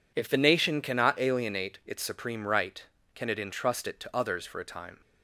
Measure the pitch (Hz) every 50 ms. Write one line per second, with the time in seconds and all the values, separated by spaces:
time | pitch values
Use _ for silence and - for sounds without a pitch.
0 | _ _ _ 139 120 - - 135 139 147 170 160 - 175 151 147 - - 123 123
1 | 120 131 143 - 131 131 131 123 120 107 101 95 95 98 - - _ - 107 -
2 | - - - - - 120 117 110 104 101 107 104 90 95 - - - _ _ _
3 | _ _ _ - 127 117 110 101 101 98 - - - 127 123 - - 101 - _
4 | - - - 123 123 113 90 87 - - - 90 90 - - 87 87 90 92 _
5 | _ _ _ _